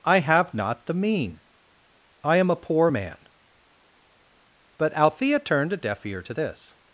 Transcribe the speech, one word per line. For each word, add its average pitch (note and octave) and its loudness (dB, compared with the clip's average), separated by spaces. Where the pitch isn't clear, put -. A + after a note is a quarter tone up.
I F3+ 4
have E3 2
not G#2+ -4
the E3 -4
mean. F3+ -2
I D#3 2
am F#3 2
a F3 2
poor E3 2
man." G2 -4
But D#3 0
Althea B3+ 2
turned E3 0
a G3 -6
deaf G#2 -6
ear G2 -8
to G#2 -14
this. A#2+ -8